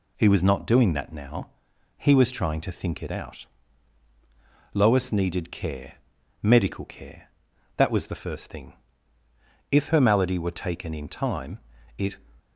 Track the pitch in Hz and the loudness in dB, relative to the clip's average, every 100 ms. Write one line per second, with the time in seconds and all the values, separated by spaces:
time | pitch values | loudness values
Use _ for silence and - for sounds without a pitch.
0 | _ _ 107 98 95 95 80 123 110 73 | _ _ 4 4 4 2 2 4 4 0
1 | - 78 69 78 - _ _ _ _ _ | -6 -12 -10 -10 -10 _ _ _ _ _
2 | 143 139 123 - 82 78 92 - 90 78 | 4 4 4 0 -2 -2 -6 -6 -6 -4
3 | 80 95 73 - - _ _ _ _ _ | -6 -8 -10 -16 -20 _ _ _ _ _
4 | _ _ _ _ _ _ _ 101 104 127 | _ _ _ _ _ _ _ 2 4 4
5 | - 104 95 87 80 - 85 67 65 - | 0 0 0 -2 -6 -8 -8 -8 -14 -20
6 | _ _ _ _ 104 120 98 - 76 - | _ _ _ _ 4 4 4 -4 -14 -14
7 | 69 - _ _ _ _ _ - 135 107 | -16 -16 _ _ _ _ _ -2 0 0
8 | - 101 87 76 - 78 69 - _ _ | -4 -10 -8 -10 -10 -14 -14 -20 _ _
9 | _ _ _ _ _ _ _ - - 160 | _ _ _ _ _ _ _ 0 2 2
10 | 123 104 90 90 85 - 95 87 85 78 | 4 4 2 0 -4 -4 -6 -6 -6 -8
11 | 73 - 135 82 67 104 _ - - - | -8 -6 -4 -4 -8 -12 _ -20 -20 -6
12 | 98 - _ _ _ | -6 -6 _ _ _